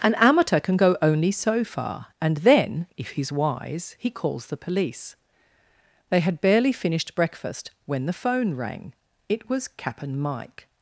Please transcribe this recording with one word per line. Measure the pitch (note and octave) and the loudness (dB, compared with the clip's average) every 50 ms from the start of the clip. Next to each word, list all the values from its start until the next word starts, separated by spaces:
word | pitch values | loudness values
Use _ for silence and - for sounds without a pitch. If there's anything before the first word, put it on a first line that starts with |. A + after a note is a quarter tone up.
| - | 2
An | G#3+ A3+ | 2 4
amateur | - A3+ B3 D4 E4+ E4+ - G3+ D3+ | 6 6 6 6 6 4 4 2 0
can | - - F#3 | 2 2 2
go | F#3 G3 F#3 F3+ - | 4 6 4 4 4
only | D#3+ D#3 D#3 D#3 E3 F#3+ | 4 2 4 4 2 0
so | G3 - - A3 A3 A#3+ A3+ | -2 0 -2 0 0 0 -2
far, | - - - A#2 A#2 G2 - A#2 - _ _ | -4 -6 -8 -6 -6 -8 -8 -12 -18 _ _
and | D#3+ D#3+ D#3+ | -2 0 0
then | D3 E3 A#3 C#4+ C4 C3 - - D3+ E3+ _ _ | 4 6 6 6 6 4 0 -4 -8 -8 _ _
if | - - - | -12 -12 -8
he's | - - C3+ - | -6 -6 -6 -4
wise, | C#3+ C#3+ D3 D3+ B2+ B2+ - - C#3+ E3+ F3 - - | -2 -2 0 -2 -2 -4 -8 -10 -10 -10 -10 -12 -16
he | _ - B3 | _ -6 -6
calls | B3 - - D3+ C#3 B2 - | -6 -2 -4 -4 -4 -4 -8
the | - D3+ | -10 -12
police." | - - - F3+ G3 F#3 B2 A2+ - - - - _ _ _ _ _ _ _ _ _ _ _ _ _ _ _ _ _ _ _ | -10 -6 -4 -2 -2 -2 -2 -6 -12 -18 -18 -20 _ _ _ _ _ _ _ _ _ _ _ _ _ _ _ _ _ _ _
They | F3+ F3+ | 0 2
had | D#3 F#3+ F3 - | 2 0 -2 2
barely | - F#3+ G3+ A3+ B3 C4+ | 2 4 4 4 4 2
finished | A#3+ - - E3+ E3 E3 - - _ | -2 -2 -2 -2 -2 -2 -4 -6 _
breakfast | - E3+ D#3+ - - - - - - - - _ _ _ | -2 -2 -2 -2 -8 -10 -8 -8 -10 -14 -18 _ _ _
when | - C#3+ C3 C3 | -6 -4 -4 -2
the | D#3 F3+ | -4 -6
phone | - - B3 B3 B3+ B3 G3+ C#3+ | -4 -4 -2 -2 0 -2 -2 -4
rang. | B2 A#2+ G#2 - F2 - E3 - _ _ _ _ _ _ | -4 -6 -8 -8 -10 -14 -16 -20 _ _ _ _ _ _
It | _ G#3 A3 - - | _ -6 -6 -2 -4
was | B3+ C4+ B3+ | -4 -4 -4
Cap'n | - _ - - - - - - C#3 C3+ | -10 _ -6 -6 -6 -6 -6 -8 -6 -4
Mike. | C#3 C#3+ D3 C#3 A#2 G#2 - _ - - _ _ _ | -4 -4 -4 -6 -8 -10 -14 _ -20 -20 _ _ _